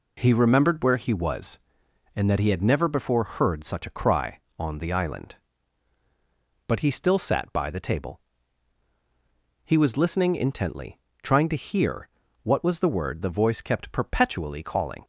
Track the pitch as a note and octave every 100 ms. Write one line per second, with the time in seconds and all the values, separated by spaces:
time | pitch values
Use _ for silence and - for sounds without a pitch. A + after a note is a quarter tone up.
0 | _ - B2 A#2 A#2 C3 D3 D#3+ B2+ B2+
1 | - G2 E2 A#1 - - _ _ _ _
2 | _ - G2+ G2+ G#2 F#2 G#2 C#3+ E3 D3
3 | - A#2+ A2 - B2 D#2 - F2+ - -
4 | A#2+ E2 A#1+ - _ - D#2+ D2+ E2 F2+
5 | E2 G1+ G1+ - _ _ _ _ _ _
6 | _ _ _ _ _ _ - A#2 D3 -
7 | F3+ F#3+ - C#2 - - C#2+ E2+ - E2
8 | C2 - _ _ _ _ _ _ _ _
9 | _ _ _ _ _ _ _ D#3 D3 A#2
10 | E3+ G3 F3+ F3+ C3+ - F2+ - B1+ -
11 | _ _ - C3+ D#3 D#3+ - G3+ G#2+ -
12 | - _ _ _ G#2+ C3+ E3+ E3+ F3 G2+
13 | C#2+ D#2+ F#2 E2+ A2 A2+ - A#2+ - -
14 | - - B3+ - D2+ D2 - G2 D2+ -